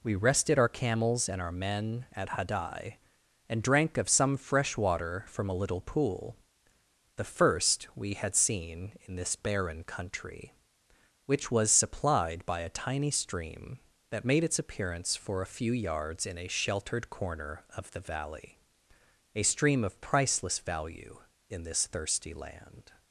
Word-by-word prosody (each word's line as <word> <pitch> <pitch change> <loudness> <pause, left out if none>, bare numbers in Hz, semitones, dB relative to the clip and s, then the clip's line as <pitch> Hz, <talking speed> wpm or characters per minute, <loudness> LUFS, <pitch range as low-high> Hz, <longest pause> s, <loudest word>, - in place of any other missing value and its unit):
We 110 -3 -1
rested 135 +8 +4
our 120 -3 +7
camels 115 -1 0
and 95 0 -5
our 85 -1 -5
men 105 +6 -4
at 95 -1 -7
Hadai, - - -5 0.5
and 115 -1 -2
drank 145 +7 +4
of - - 0
some 135 -1 +6
fresh 140 +1 0
water 90 -2 -1
from 100 - -5
a 95 - -3
little 90 -1 -3
pool, - - -3 0.8
the - - -4
first - - +4
we 100 +1 -6
had 100 -1 -5
seen 90 -1 +2
in 95 - -12
this 90 0 -1
barren 90 -6 -3
country, 90 - -10 0.7
which 140 -1 -1
was 110 -2 +4
supplied 85 -2 +4
by 85 -1 -3
a 85 - -6
tiny 140 +3 -3
stream 85 - -4 0.3
that - - -6
made 145 +6 +4
its 160 0 +2
appearance 90 - -3
for 95 -3 -5
a 95 - -5
few 120 +2 -3
yards 80 -7 -3
in 95 - -8
a 90 +1 -9
sheltered 100 +4 -2
corner 80 -6 -8
of - - -11
the - - -10
valley, 75 -1 -10 0.8
a 105 - -2
stream 125 +6 +4
of 95 -1 -5
priceless 140 -2 +2
value 80 +2 -8 0.3
in 90 -3 -10
this 80 -1 +1
thirsty - - -2
land. - - -16
100 Hz, 155 wpm, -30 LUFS, 85-120 Hz, 0.8 s, our